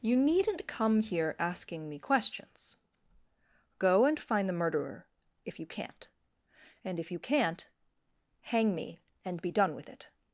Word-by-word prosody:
"You 240 +1 +3
needn't 350 +8 +3
come 220 -2 +3
here 170 -7 -1
asking 170 -2 -4
me 145 -1 -9
questions. 270 - -1 1.0
Go 190 +5 +6
and 300 +2 +3
find 205 -4 0
the - - 0
murderer 165 -3 -2 0.4
if - - -10
you - - -7
can't, - - -10 0.7
and 185 -3 -4
if 170 +2 -7
you 175 - -4
can't, 240 - +1 0.7
hang 225 -4 +2
me 165 +1 -7 0.3
and 175 -2 -5
be 175 - -3
done 200 0 +3
with - - -13
it." - - -14
190 Hz, 150 wpm, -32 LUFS, 170-235 Hz, 1.0 s, Go